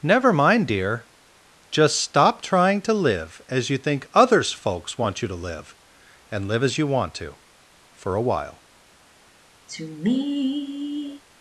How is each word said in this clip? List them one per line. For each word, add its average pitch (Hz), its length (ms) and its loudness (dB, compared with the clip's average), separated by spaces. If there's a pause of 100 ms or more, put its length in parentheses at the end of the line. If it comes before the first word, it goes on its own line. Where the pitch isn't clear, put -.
"Never 233 300 4
mind, 165 340 4
dear, 104 420 -2 (600)
just 151 300 2
stop 180 420 2
trying 190 420 2
to 226 100 0
live 104 540 -2
as 127 220 -4
you 135 80 -2
think 143 360 -4
others 233 380 4
folks - 460 -6
want 110 240 -2
you 117 60 -4
to 95 80 -8
live, 85 400 -12 (540)
and 98 180 -6
live 117 160 0
as 131 140 -2
you 156 100 -2
want 120 280 -2
to, 73 220 -12 (540)
for - 240 -6
a 107 60 0
while." 90 420 -4 (2750)